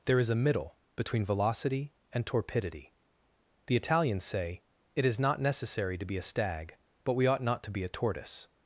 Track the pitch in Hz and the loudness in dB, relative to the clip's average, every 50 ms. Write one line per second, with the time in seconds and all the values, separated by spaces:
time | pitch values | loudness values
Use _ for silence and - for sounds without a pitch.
0 | _ - 131 127 120 110 113 113 127 147 143 90 69 - - _ _ _ _ - | _ 4 4 4 4 4 2 2 2 2 2 0 -2 -6 -12 _ _ _ _ -6
1 | - - - 113 104 92 104 98 101 110 117 - - 139 135 135 143 143 _ _ | -4 0 0 0 2 0 2 2 2 2 0 0 -2 -2 -2 -2 -4 -8 _ _
2 | _ _ - 123 113 - - 117 - - - 120 101 85 78 76 71 - _ _ | _ _ -4 -4 -2 0 0 -2 -2 0 -2 -2 -2 -2 -8 -10 -18 -20 _ _
3 | _ _ _ _ _ _ _ _ _ _ _ _ _ - 127 117 - - 160 165 | _ _ _ _ _ _ _ _ _ _ _ _ _ 0 0 0 2 2 2 2
4 | 165 131 101 95 - - - 98 87 85 90 - _ _ _ _ _ _ _ 143 | 2 2 0 0 -2 -2 -2 -2 -4 -4 -8 -10 _ _ _ _ _ _ _ 2
5 | 131 131 113 107 135 135 147 - 135 139 139 - - - - - 101 92 92 87 | 2 2 2 2 2 0 0 2 0 0 0 0 0 0 -2 0 -2 -2 -2 -4
6 | 92 90 98 92 - - - - 107 95 85 78 80 - - _ _ _ _ _ | -4 -4 -4 -2 -2 0 0 0 0 0 -2 -6 -8 -12 -14 _ _ _ _ _
7 | _ 139 123 127 127 127 135 135 127 117 120 113 - - 98 101 92 90 - - | _ -2 2 4 4 4 2 2 0 -2 -2 -2 -4 -6 -4 -4 -4 -4 -4 -2
8 | - 110 90 73 - - - - - _ _ _ _ | -2 -2 -2 -2 -4 -6 -6 -6 -8 _ _ _ _